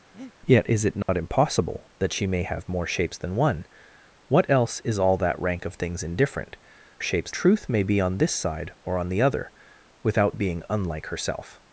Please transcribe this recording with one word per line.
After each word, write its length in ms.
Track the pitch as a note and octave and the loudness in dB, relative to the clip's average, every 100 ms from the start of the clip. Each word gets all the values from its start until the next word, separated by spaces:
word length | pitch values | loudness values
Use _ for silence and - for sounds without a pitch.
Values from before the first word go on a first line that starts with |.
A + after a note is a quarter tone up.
| _ G3+ B3+ _ - | _ -18 -18 _ 4
Yet 220 | A#2+ - | 4 6
is 160 | A2 | 2
it 120 | G#2+ - | 2 0
not 200 | G2+ F2+ | 0 0
impossible 720 | E2 - D3 - E2+ - - _ | 0 2 2 2 -2 -6 -12 _
that 140 | F#2+ | -4
she 140 | - G2 | -2 0
may 160 | F#2 | 0
have 260 | F2 E2+ - | -2 -6 -4
more 180 | F2+ E2+ | -4 -2
shapes 300 | - E2+ - | -2 -2 -2
than 200 | F2 G2 | -4 0
one. 300 | D3 D#2 - - - - - _ _ | 0 0 -8 -20 -20 -20 -20 _ _
What 200 | C#3+ F#3 | 2 4
else 320 | C#3 A#2 - | 2 2 -2
is 180 | A#2+ G#2 | -4 2
all 180 | F#2+ F#2 | 4 4
that 220 | F2+ D#2 | 2 0
rank 240 | F2 F2+ | -2 -2
of 100 | F2 | -6
things 280 | - E2+ F2 | -6 -6 -4
indifferent, 540 | E2 E2+ C#3 - - - - - - _ | -6 0 0 0 -10 -16 -20 -20 -20 _
shapes 300 | - F2+ - | -4 -2 -4
Truth 380 | - F3+ G#3+ - | 0 2 2 2
may 140 | A2+ | 0
be 180 | G2 G2+ | 2 2
on 180 | F#2 F#2+ | 2 2
this 140 | E3 | 0
side 400 | - E2+ D#2 D#2 - | 0 -4 -4 -8 -10
or 140 | - F2+ | -6 -4
on 100 | F2+ | -2
the 120 | F#2 | 2
other, 300 | C3 - - - - - _ _ | 2 0 -8 -16 -20 -20 _ _
without 360 | A2+ G#2+ G2+ - | 0 2 2 2
being 240 | G2 E2+ - | -2 -2 -4
unlike 360 | G#2 F#2 D#2 - | -2 -2 -4 -6
herself? 540 | E2 - - - - _ | -6 -6 -6 -10 -20 _